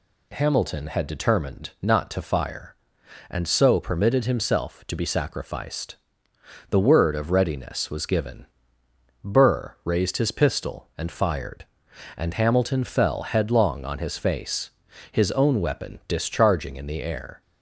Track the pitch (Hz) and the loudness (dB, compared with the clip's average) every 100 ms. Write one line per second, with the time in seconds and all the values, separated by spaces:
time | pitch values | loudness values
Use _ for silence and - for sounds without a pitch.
0 | _ _ _ - 147 139 85 76 73 92 | _ _ _ -2 2 2 2 -4 -4 -4
1 | 73 73 - 104 69 55 - _ 104 110 | -4 -2 2 2 0 -10 -16 _ 0 2
2 | - - - 90 - - - _ _ _ | 0 -8 -2 -2 -2 -8 -16 _ _ _
3 | _ - - 90 87 - 135 95 - 87 | _ -20 -8 -4 -2 4 4 4 0 2
4 | 107 127 113 123 - 95 64 - - 80 | 2 2 0 -2 0 -2 -2 -12 -8 -4
5 | 80 87 73 - - 64 50 - - - | -2 -2 -4 -8 -6 -8 -8 -10 -12 -18
6 | _ _ _ _ - - - 98 107 151 | _ _ _ _ -20 -20 0 2 6 6
7 | 82 73 76 92 87 71 55 - - 76 | 4 0 2 2 2 -2 -8 -10 -6 -6
8 | - 90 65 58 - _ _ _ _ _ | 0 -2 -2 -12 -20 _ _ _ _ _
9 | _ _ 101 107 131 67 - - - 87 | _ _ 2 6 6 4 -6 -8 -2 0
10 | 92 - 117 - 143 - - - _ - | 0 0 -2 2 0 2 -6 -8 _ -8
11 | 82 - 90 73 57 - - _ _ - | -8 -2 -2 -2 -6 -12 -20 _ _ -20
12 | - - 85 - 113 123 120 135 123 - | -18 -6 -4 0 2 2 2 -2 -2 2
13 | 95 57 - 110 107 117 95 67 65 69 | 2 0 -2 0 2 2 2 0 -6 -4
14 | 80 - 95 73 52 - - _ _ - | -4 -2 -2 -2 -4 -8 -8 _ _ -20
15 | - - 98 - 143 120 80 - 50 101 | -4 0 2 4 2 2 0 -4 -8 -12
16 | - 82 - - 110 90 73 69 71 78 | -4 -4 -4 4 4 4 -2 -8 -6 -4
17 | 71 67 - - _ _ | -4 -6 -10 -18 _ _